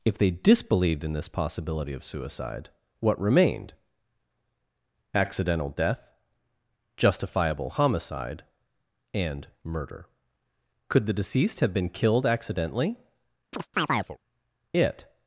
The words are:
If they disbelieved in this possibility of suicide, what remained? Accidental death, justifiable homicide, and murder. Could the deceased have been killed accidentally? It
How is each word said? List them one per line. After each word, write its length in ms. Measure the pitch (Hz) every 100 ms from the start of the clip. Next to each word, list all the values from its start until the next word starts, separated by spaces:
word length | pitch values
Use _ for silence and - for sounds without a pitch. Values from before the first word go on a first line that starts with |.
If 140 | - -
they 140 | 98
disbelieved 720 | 85 190 233 - 95 90 78
in 80 | 78
this 160 | 76 -
possibility 640 | - 76 - 80 80 69
of 100 | 67
suicide, 680 | - 76 65 - 60 55 - _ _ _
what 180 | 110 -
remained? 560 | 101 143 156 57 98 - _ _ _ _ _ _ _ _ _ _ _ _ _
Accidental 560 | 101 98 - 87 82 71
death, 320 | 71 82 123 _ _ _ _ _ _ _ _ _ -
justifiable 760 | 110 - - 98 82 73 67
homicide, 720 | - 147 90 - 69 60 78 _ _ _ _ _ _ _
and 340 | 104 85 71 - _
murder. 440 | 82 80 71 - - _ _ _ _ _ _ _ _
Could 160 | 131
the 80 | 107
deceased 460 | 98 95 127 196 -
have 140 | 110
been 160 | 92 90
killed 360 | - 113 117
accidentally? 720 | 131 117 - 92 82 87 165 240 _ _ _ _ _ - - - 156 120 - 78 _ _ _ _ _
It 360 | 175 123 - - _